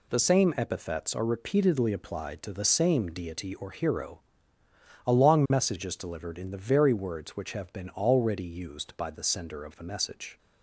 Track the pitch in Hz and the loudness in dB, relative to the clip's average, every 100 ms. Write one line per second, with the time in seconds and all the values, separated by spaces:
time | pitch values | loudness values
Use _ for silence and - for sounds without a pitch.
0 | _ 120 - 185 190 135 - - - 80 | _ 0 4 6 6 2 -2 -4 -4 -4
1 | - 123 113 117 - 202 190 135 117 101 | -4 -2 -2 -2 0 2 4 4 2 0
2 | - 85 76 76 - 95 101 - 170 147 | -6 -8 -8 -8 -10 -4 0 2 4 2
3 | 92 82 82 80 95 95 95 - 165 90 | 0 -4 -8 -8 -8 -8 -10 -2 -2 0
4 | 67 87 _ _ _ _ _ _ _ - | -6 -14 _ _ _ _ _ _ _ -6
5 | - 123 139 156 139 135 - 92 92 - | 2 6 8 8 4 2 0 -4 -6 -8
6 | 90 82 85 85 92 95 101 139 147 110 | -8 -8 -8 -8 -8 -8 2 4 4 4
7 | 95 80 76 - 95 107 92 98 90 - | -2 -8 -8 -10 -8 -8 -8 -10 -10 0
8 | 107 131 113 98 90 85 85 73 - - | 4 4 2 -2 -6 -8 -10 -10 -14 -8
9 | 82 76 - 95 82 76 76 - 85 101 | -8 -4 -4 -4 -6 -10 -12 -12 -10 -6
10 | - - - - _ _ | -6 -8 -16 -18 _ _